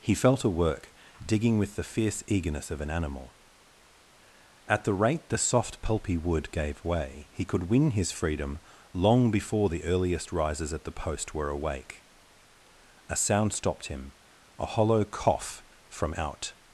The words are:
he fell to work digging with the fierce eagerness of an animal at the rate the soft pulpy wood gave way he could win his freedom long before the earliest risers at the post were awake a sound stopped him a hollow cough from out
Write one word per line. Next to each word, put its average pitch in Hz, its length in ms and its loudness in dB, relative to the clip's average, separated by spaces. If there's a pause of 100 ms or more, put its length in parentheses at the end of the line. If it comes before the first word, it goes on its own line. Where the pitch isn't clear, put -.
he 104 120 4
fell 131 220 6
to 120 120 2
work 82 440 0 (300)
digging 110 360 4
with 98 160 0
the - 80 -4
fierce - 420 -2
eagerness 85 460 0
of 73 100 -6
an 76 80 -4
animal 71 460 -4 (1300)
at 104 160 2
the 104 120 2
rate 113 340 2
the 113 80 0
soft - 460 0
pulpy 104 340 0
wood 80 340 0
gave 76 320 -4
way 73 480 -4
he 95 140 -4
could 87 240 -2
win 135 220 4
his 101 200 0
freedom 73 480 -4 (340)
long 113 360 6
before 104 400 2
the 82 140 -4
earliest 90 480 0
risers 78 420 -2
at 78 120 -8
the - 120 -10
post - 380 -6
were 76 140 -2
awake 73 540 -6 (1040)
a 85 60 -4
sound 104 380 2
stopped - 340 -4
him 67 260 -10 (440)
a - 80 -4
hollow 110 380 2
cough - 600 -2 (240)
from 78 280 -4
out - 400 -6 (200)